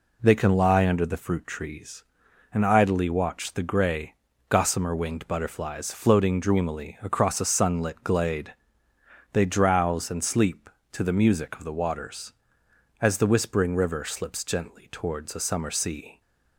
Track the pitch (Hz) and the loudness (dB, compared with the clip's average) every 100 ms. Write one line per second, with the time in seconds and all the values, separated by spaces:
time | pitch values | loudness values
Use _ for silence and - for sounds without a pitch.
0 | _ _ 113 107 101 92 92 95 95 90 | _ _ 4 6 4 4 6 6 4 2
1 | 85 - - 85 - - 78 76 - - | -2 -4 -4 -6 -6 -12 -10 -12 -16 -20
2 | _ _ _ _ _ 107 101 107 101 92 | _ _ _ _ _ 0 4 6 6 2
3 | 87 87 87 - - - 85 98 92 80 | 0 0 -2 -6 -10 -8 -2 0 0 -2
4 | 76 _ _ _ _ 95 - - 87 82 | -8 _ _ _ _ 2 2 -2 -2 -2
5 | 82 82 - 82 80 - 78 76 - - | -4 -6 -6 -4 -4 -8 -10 -8 -12 -2
6 | 117 104 95 92 95 98 85 78 73 - | 4 4 4 0 2 2 0 -6 -12 -12
7 | 104 - 98 - 95 - 92 87 82 - | -8 0 0 0 -2 0 0 0 -4 -8
8 | - 90 85 78 76 - _ _ _ _ | -2 0 0 -4 -10 -20 _ _ _ _
9 | _ - _ 110 95 98 95 92 85 85 | _ -20 _ 0 2 4 4 4 2 -2
10 | - 85 - 117 101 - - _ _ - | -6 -6 -2 0 0 0 -20 _ _ -4
11 | 92 92 110 90 - - 82 78 85 76 | -2 4 4 2 -4 -10 -10 -6 -4 -6
12 | - - - _ _ _ _ _ _ _ | -10 -14 -18 _ _ _ _ _ _ _
13 | 110 95 104 113 - 104 90 90 90 80 | -2 0 2 2 0 -2 0 0 -2 -4
14 | 71 - - - - 90 82 - - - | -8 -10 -10 -10 -6 -6 -6 -18 -20 -8
15 | 87 76 76 80 - 90 76 - 90 73 | -8 -8 -10 -10 -6 -4 -4 -6 -6 -8
16 | - _ _ _ _ | -14 _ _ _ _